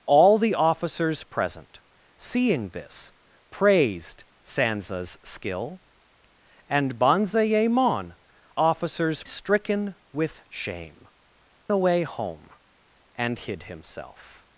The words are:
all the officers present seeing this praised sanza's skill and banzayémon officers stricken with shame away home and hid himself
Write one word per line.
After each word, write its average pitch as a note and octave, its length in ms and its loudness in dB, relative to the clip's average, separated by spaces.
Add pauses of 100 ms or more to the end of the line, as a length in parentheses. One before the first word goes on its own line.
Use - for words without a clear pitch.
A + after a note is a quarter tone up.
all F3+ 320 8
the G#3+ 180 2
officers D#3+ 680 0
present - 560 -6 (380)
seeing F#3+ 520 -2
this - 420 -14 (380)
praised D3 760 2 (200)
sanza's G2+ 800 -2
skill A2+ 580 -8 (880)
and C#3 300 0
banzayémon G#3 1200 2 (400)
officers D#3+ 680 0
stricken G3+ 720 -2 (160)
with D#3 380 -4
shame E2+ 580 -10 (640)
away F3+ 320 2
home E2+ 460 -8 (680)
and A#2+ 220 -4
hid F#2+ 260 -10
himself - 840 -18 (120)